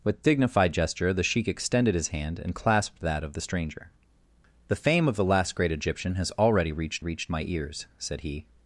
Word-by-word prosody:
With 105 - -2
dignified 125 - +4
gesture 85 +3 0
the 90 -1 0
sheik 110 +5 +1
extended 125 -3 +2
his 85 -3 0
hand 75 +2 -6
and 90 - -6
clasped 105 -2 +1
that 80 -3 -2
of 75 -2 -8
the 80 - -7
stranger. 80 -4 -5 0.8
"The - - +1
fame 160 +2 +4
of 130 - +1
the 100 -1 +1
last 95 -1 +3
great 90 -3 +1
Egyptian 80 +4 -3
has 90 -2 -2
already 105 -7 +4
reached 80 0 -5
reached 85 +1 -6
my 80 -3 -3
ears," 80 -6 -6
said - - -6
he. 75 +1 -8
90 Hz, 200 wpm, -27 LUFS, 80-105 Hz, 0.8 s, dignified